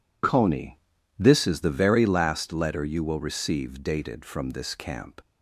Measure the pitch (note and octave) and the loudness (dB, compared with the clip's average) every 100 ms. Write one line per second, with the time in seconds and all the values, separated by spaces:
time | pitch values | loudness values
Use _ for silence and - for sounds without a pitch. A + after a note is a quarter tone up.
0 | _ _ - C#3 G2+ C#2 - - _ _ | _ _ 2 4 4 2 -4 -16 _ _
1 | _ - G2+ D3 G2+ D#2 E2+ C2+ G2 A2+ | _ 4 6 6 4 0 -2 2 4 4
2 | A2 F2+ D#2+ D#2 - E2 D#2+ D2+ D2 E2 | 4 4 2 -2 -6 -4 -4 -2 -4 -2
3 | D#2 D#2 D2 - - D2+ B1+ C2 C#2 D#2 | -2 -4 -4 -6 -4 -4 -4 -8 -4 -4
4 | C#2+ A1 - D2 C2 C2 B1 - - B1 | -6 -12 -10 -6 -6 -6 -10 -10 -10 -10
5 | G1+ - _ _ | -12 -18 _ _